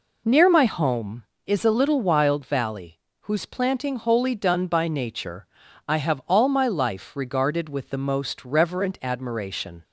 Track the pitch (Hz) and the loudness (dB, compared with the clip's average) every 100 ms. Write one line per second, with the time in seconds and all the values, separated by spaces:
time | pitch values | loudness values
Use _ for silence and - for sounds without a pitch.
0 | _ _ 220 269 359 339 247 - 147 120 | _ _ 2 6 6 6 4 2 0 0
1 | 104 117 - _ - 202 226 220 285 285 | -4 -10 -14 _ -4 0 2 2 2 2
2 | 185 156 147 147 139 135 113 104 85 _ | 2 4 4 2 -2 -2 -2 -6 -12 _
3 | _ _ - 208 - - 254 262 285 254 | _ _ -6 -6 -6 -4 -2 -2 -4 -4
4 | 233 233 254 226 190 175 180 165 165 147 | 0 2 2 0 0 0 0 0 0 -2
5 | 120 - 90 90 _ _ - - - 156 | -4 -6 -10 -12 _ _ -20 -16 -4 -2
6 | 147 139 - 190 269 269 262 170 123 95 | 0 -4 0 2 2 2 0 0 -2 -4
7 | - 139 127 131 135 165 156 139 - 135 | -10 -8 -4 0 0 -2 -4 -8 -6 -4
8 | 139 139 135 - 123 147 165 180 196 - | -2 -2 -4 -10 -2 2 2 0 -4 -4
9 | 127 123 127 113 98 - - 85 - | -6 -4 -4 -6 -6 -8 -10 -12 -18